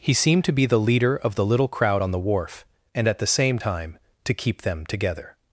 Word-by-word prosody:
He 140 Hz, -5 st, +2 dB
seemed 165 Hz, +8 st, +4 dB
to 180 Hz, -, +1 dB
be 135 Hz, -1 st, +3 dB
the 120 Hz, -3 st, +3 dB
leader 120 Hz, +4 st, +3 dB
of 115 Hz, -6 st, -3 dB
the 100 Hz, -, 0 dB
little 120 Hz, +6 st, +2 dB
crowd 100 Hz, -5 st, 0 dB
on 95 Hz, -1 st, -2 dB
the 90 Hz, -, -3 dB
wharf 100 Hz, +1 st, -3 dB, 0.3 s
and 115 Hz, -1 st, +1 dB
at 105 Hz, -, 0 dB
the 105 Hz, -, -3 dB
same 130 Hz, +1 st, +3 dB
time 85 Hz, -8 st, -6 dB, 0.3 s
to -, -, 0 dB
keep -, -, -4 dB
them 80 Hz, -1 st, -5 dB
together. -, -, -5 dB
115 Hz, 240 wpm, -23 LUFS, 100-130 Hz, 0.3 s, seemed